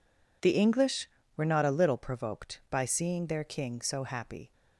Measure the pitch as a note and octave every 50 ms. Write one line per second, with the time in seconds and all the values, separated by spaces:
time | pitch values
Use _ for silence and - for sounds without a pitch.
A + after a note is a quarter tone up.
0 | _ _ _ _ _ _ _ _ - F#3 - E3+ G#3 A3 A3+ B3 C4+ C4 - -
1 | - _ _ _ _ _ _ - D#3 D#3+ D#3+ D3+ C#3+ C#3+ C#3 D#3 F3+ D#3 B2 -
2 | - - C3 A#2 C3 A2 G#2 - - - - - _ _ - C3+ C3 A#2+ - -
3 | E3+ F3 F3 F3 F3 D#3 D#3+ D#3 D3+ - - - C#3+ A#2+ A#2+ A#2+ - - - C3+
4 | C3+ - C3 A#2+ A2+ - - E2+ A#2 - _ _ _ _ _